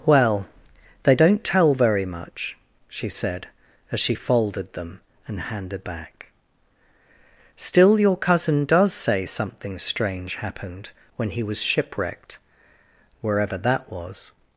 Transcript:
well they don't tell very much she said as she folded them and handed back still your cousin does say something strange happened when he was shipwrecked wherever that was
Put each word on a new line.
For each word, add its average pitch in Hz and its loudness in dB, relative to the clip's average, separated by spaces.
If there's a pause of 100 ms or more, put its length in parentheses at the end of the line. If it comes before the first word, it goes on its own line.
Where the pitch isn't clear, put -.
well 117 4 (560)
they 131 6
don't 175 4
tell 170 4
very 110 2
much - -10 (320)
she - -8
said 95 -6 (440)
as 117 -4
she - 0
folded 104 0
them 85 -10 (260)
and 104 -6
handed 95 -8
back - -12 (1200)
still 202 4
your 196 2
cousin 156 2
does 175 4
say 98 0
something 98 -8
strange 92 -4
happened 95 -10 (260)
when 107 -4
he 117 -4
was 104 -4
shipwrecked - -4 (840)
wherever 104 -2
that 123 -2
was 90 -12 (240)